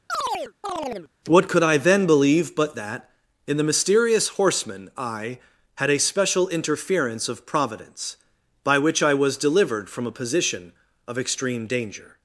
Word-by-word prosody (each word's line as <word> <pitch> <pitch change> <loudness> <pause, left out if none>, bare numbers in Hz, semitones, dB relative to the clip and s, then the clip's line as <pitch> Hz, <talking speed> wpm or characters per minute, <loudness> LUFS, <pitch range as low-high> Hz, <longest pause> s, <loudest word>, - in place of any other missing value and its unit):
What 180 +4 +6
could 170 -2 +3
I 160 -2 +5
then 190 +5 +4
believe 150 +1 +4
but 155 0 -2
that... 105 0 -10 0.4
in 145 +1 -2
the 150 - +1
mysterious 195 +9 +3
horseman 95 - -1
I 115 +2 -7 0.4
had 140 +1 0
a 145 - +3
special 190 +2 +2
interference 150 - -2
of - - -9
Providence, - - -5 0.5
by 140 0 +4
which 160 +3 +1
I 150 -1 +5
was 140 -1 +1
delivered 140 - +1
from 120 +4 -8
a - - -6
position 120 - -2 0.3
of 120 +1 -7
extreme 125 -2 -3
danger?' 115 -5 -7
145 Hz, 140 wpm, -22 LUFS, 120-170 Hz, 0.5 s, What